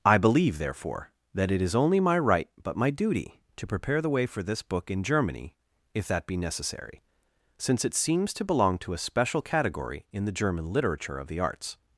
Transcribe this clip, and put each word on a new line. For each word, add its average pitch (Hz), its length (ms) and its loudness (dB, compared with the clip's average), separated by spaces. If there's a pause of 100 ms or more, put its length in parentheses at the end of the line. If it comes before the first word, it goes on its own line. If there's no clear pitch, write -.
I 104 140 8
believe, 113 400 4
therefore, 69 540 -8 (220)
that 95 180 2
it 95 100 2
is 92 140 0
only 160 240 4
my 180 180 4
right 104 320 4 (120)
but 90 140 -4
my 117 140 2
duty 151 520 -2 (160)
to - 100 -8
prepare 135 340 -2
the 160 80 -2
way 131 160 2
for 117 160 -6
this 101 200 -4
book - 280 -4
in 95 140 -2
Germany 92 520 -2 (380)
if 104 140 -2
that 87 200 -2
be 92 100 -2
necessary - 640 -6 (600)
since 127 240 2
it - 80 0
seems 180 400 0
to - 100 -6
belong 107 360 2
to - 120 -8
a 87 60 -2
special - 420 -2
category 76 720 -4
in 101 140 -4
the 104 60 -2
German 90 420 -2
literature 85 460 -2
of 69 100 -10
the 80 140 -4
arts. - 360 -4 (200)